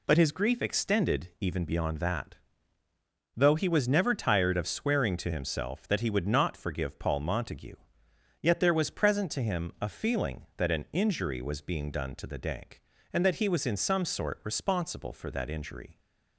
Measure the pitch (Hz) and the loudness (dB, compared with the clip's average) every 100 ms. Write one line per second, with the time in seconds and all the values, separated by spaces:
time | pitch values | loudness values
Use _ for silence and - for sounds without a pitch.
0 | - 151 160 - 214 240 - - - 214 | 4 4 4 4 0 0 -2 -4 0 2
1 | 147 73 90 _ 92 90 80 85 80 78 | 2 0 -2 _ -2 0 0 0 0 0
2 | 87 82 - - _ _ _ _ _ _ | -2 -2 -6 -18 _ _ _ _ _ _
3 | _ _ _ - 143 156 185 165 123 147 | _ _ _ 4 4 6 2 2 4 2
4 | 214 220 - 104 92 87 85 - 143 143 | 2 0 2 4 4 2 -2 -4 0 2
5 | 117 87 90 80 69 - 62 67 - 101 | 2 0 -2 -4 -4 -6 -6 -8 -2 0
6 | 113 101 92 123 170 - 90 78 73 - | 2 2 2 2 2 -2 -6 -2 -4 -2
7 | 92 73 76 107 - 73 113 - _ _ | 0 0 0 -2 -4 -10 -10 -16 _ _
8 | _ _ _ _ 160 170 175 160 151 - | _ _ _ _ 0 2 2 2 0 2
9 | 208 208 180 - 113 87 85 - 98 - | 2 2 -4 -2 0 0 -2 -4 -6 -2
10 | 220 233 82 - - - 87 80 - 170 | -2 0 -2 -6 -16 -4 0 0 -2 0
11 | 220 156 85 64 65 73 - 82 73 71 | 0 0 -2 -2 -4 -6 -4 -4 -2 -4
12 | 67 65 69 69 78 65 - - _ _ | -4 -8 -8 -6 -4 -6 -10 -20 _ _
13 | _ 175 185 170 208 175 127 101 - 190 | _ 0 0 2 0 0 0 -2 0 -2
14 | 180 - 76 - 110 - - 185 - - | -2 -4 -4 -4 -6 -4 -2 -2 -4 -8
15 | 62 - 73 67 64 78 76 60 - - | -10 -8 -8 -6 -4 -6 -6 -12 -14 -20
16 | _ _ _ | _ _ _